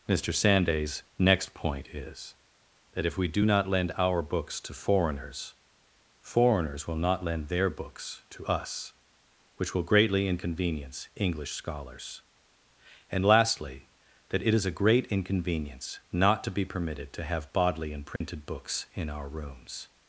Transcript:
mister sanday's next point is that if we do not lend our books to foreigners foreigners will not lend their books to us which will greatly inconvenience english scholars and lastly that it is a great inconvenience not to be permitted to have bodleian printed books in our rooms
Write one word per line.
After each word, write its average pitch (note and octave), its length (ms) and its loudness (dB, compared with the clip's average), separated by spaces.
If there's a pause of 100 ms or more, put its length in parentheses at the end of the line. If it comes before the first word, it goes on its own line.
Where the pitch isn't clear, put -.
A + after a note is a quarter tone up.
mister F#2 240 0
sanday's E2+ 720 2 (160)
next F#2 340 6
point C#2 360 -4
is - 460 -12 (580)
that E2 120 -2
if E2 120 0
we F#2 100 2
do G2+ 180 2
not G2+ 240 2
lend F#2 300 0
our F#2 240 2
books D#2+ 400 -4
to - 120 -12
foreigners D#2+ 800 -2 (680)
foreigners F2 680 2
will E2 80 -2
not F2+ 280 0
lend E2 240 -2
their F2+ 200 0
books - 640 -10
to - 160 -12
us - 480 -4 (640)
which - 160 -2
will F2+ 80 2
greatly G2 440 4
inconvenience E2 920 -4
english D#2+ 360 -2
scholars C2+ 720 -10 (920)
and F#2+ 140 2
lastly G2+ 640 4 (400)
that - 120 0
it A2 120 4
is G2+ 100 4
a F2+ 140 -2
great A2+ 300 4
inconvenience E2+ 920 -2 (120)
not G2 320 2
to G#2+ 60 -4
be G2 140 -2
permitted D#2 480 -6
to E2+ 120 -8
have D#2 280 -4
bodleian D#2+ 520 0
printed D#2 420 -8
books - 480 -8
in D#2+ 160 -4
our D2 180 -8
rooms D2 600 -10 (180)